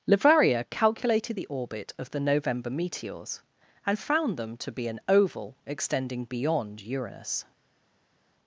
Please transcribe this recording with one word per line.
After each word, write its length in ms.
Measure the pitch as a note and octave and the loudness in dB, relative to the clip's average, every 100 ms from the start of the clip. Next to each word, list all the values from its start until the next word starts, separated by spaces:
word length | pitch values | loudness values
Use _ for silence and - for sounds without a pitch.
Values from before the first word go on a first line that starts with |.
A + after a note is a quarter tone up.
| - | 4
Leverrier 540 | G3 C#4+ D#4+ F3+ A#2+ A#2 | 6 8 8 6 4 -2
calculated 680 | - A3 A3+ A#3+ A3 - | 2 2 2 0 0 0
the 120 | G3+ - | -8 -6
orbit 460 | C3+ B2 A2 - - | -6 -4 -6 -10 -10
of 120 | B2+ | -6
the 100 | D3 | -2
November 500 | C#3+ D3 C#3+ B2 A#2+ | 2 2 2 -2 -4
meteors, 720 | C#3 F3+ - G#2+ F2+ - - _ _ _ _ | -4 -4 -6 -8 -8 -10 -12 _ _ _ _
and 140 | - G#3 | -2 -2
found 380 | - D4+ D4+ C#3 | 0 0 0 -2
them 200 | A2+ A2+ | -6 -6
to 140 | - | -8
be 160 | A#2 A#2 | -4 -4
an 140 | A2+ - | -4 4
oval 480 | G3 G3 - G#2+ - - | 4 4 -2 -10 -12 -10
extending 600 | D3 - C#3 C3 B2 A#2+ | -6 -2 -2 -2 -4 -4
beyond 560 | B2 C#3 D#3+ G#2 G#2 | -2 0 0 -2 -10
Uranus. 640 | G2+ C3+ G#2+ G#2 G#2+ - - _ _ _ _ _ _ _ _ _ | -6 -6 -6 -10 -8 -8 -8 _ _ _ _ _ _ _ _ _